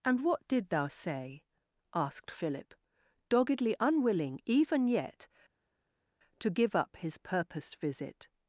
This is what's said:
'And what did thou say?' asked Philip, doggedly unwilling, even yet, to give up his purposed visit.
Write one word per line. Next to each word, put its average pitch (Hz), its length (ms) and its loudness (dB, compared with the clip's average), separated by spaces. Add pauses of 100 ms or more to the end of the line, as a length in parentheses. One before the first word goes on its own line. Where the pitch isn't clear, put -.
'And 254 200 2
what - 240 0
did 240 220 -2
thou 147 180 0
say?' 135 580 -10 (480)
asked 147 380 -4
Philip, - 420 -6 (560)
doggedly 240 500 2
unwilling, 220 680 2
even 269 400 4
yet, 233 400 -2 (1120)
to 214 100 0
give 226 240 2
up - 220 0
his 160 200 -8
purposed - 600 -6
visit. - 500 -8 (220)